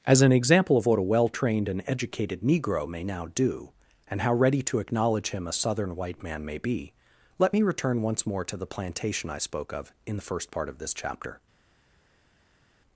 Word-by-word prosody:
As 135 +1 +9
an 135 - +9
example 145 +5 +7
of 120 0 +1
what 115 -2 +6
a 95 - +1
well 115 +5 +4
trained 110 -4 0
and 95 0 -4
educated 115 -8 -4
Negro 150 - +1
may 85 0 -8
now 90 -4 -6
do, 130 -1 0 0.4
and 100 0 -5
how 120 - +2
ready 130 +2 +4
to - - 0
acknowledge 110 -3 0
him 95 -3 -6
a 85 - -6
Southern 105 -5 -1
white 90 -1 -8
man 80 -2 -7
may 75 0 -7
be, 120 -7 -4 0.4
let 185 +2 +3
me 210 +1 +3
return 130 - 0
once 110 0 0
more 95 -4 -3
to 105 - -6
the 95 -1 -8
plantation 100 +2 -5
I - - -7
spoke - - -5
of - - -9
in 105 -2 -5
the 100 - -6
first - - -6
part - - -5
of - - -13
this - - -4
chapter. - - -8
110 Hz, 205 wpm, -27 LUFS, 95-130 Hz, 0.4 s, As